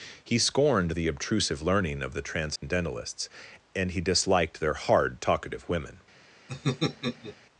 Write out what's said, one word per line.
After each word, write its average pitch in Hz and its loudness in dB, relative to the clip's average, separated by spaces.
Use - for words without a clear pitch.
He 117 2
scorned 117 4
the 82 0
obtrusive 80 -2
learning 82 0
of 65 -6
the 71 -4
transcendentalists 78 -4
and 92 0
he 90 -2
disliked 87 2
their 76 0
hard 69 2
talkative - -2
women. 82 -4